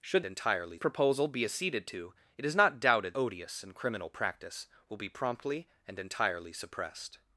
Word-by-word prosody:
Should 190 - +2
entirely 85 -2 -1
proposal 140 - +3
be 125 -4 0
acceded 185 0 -1
to, 90 +2 -9 0.2
it 145 - -4
is 150 - -1
not 205 - +7
doubted - - +5
odious 120 -9 -3
and 95 -1 -16
criminal - - -4
practice - - -5 0.2
will 105 - -10
be 105 -1 -6
promptly 140 +8 -4 0.2
and 95 - -12
entirely 85 -2 -1
suppressed. - - -8
120 Hz, 165 wpm, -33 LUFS, 95-145 Hz, 0.2 s, not